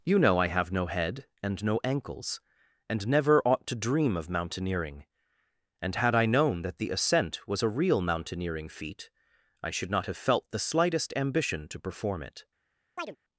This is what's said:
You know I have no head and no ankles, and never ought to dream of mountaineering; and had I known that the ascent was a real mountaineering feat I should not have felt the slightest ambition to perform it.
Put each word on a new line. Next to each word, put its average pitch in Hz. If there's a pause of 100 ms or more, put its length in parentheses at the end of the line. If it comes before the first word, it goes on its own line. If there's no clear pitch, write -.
You 190
know 104
I 90
have 87
no 90
head 85 (160)
and 101
no 107
ankles, - (480)
and 107
never 147
ought -
to 127
dream 117
of 78
mountaineering; 87 (760)
and 92
had 120
I 117
known 113
that 87
the 110
ascent -
was 101
a 113
real 131
mountaineering 82
feat - (500)
I -
should 87
not 98
have 92
felt -
the -
slightest 165
ambition 135
to 76
perform 92
it. - (920)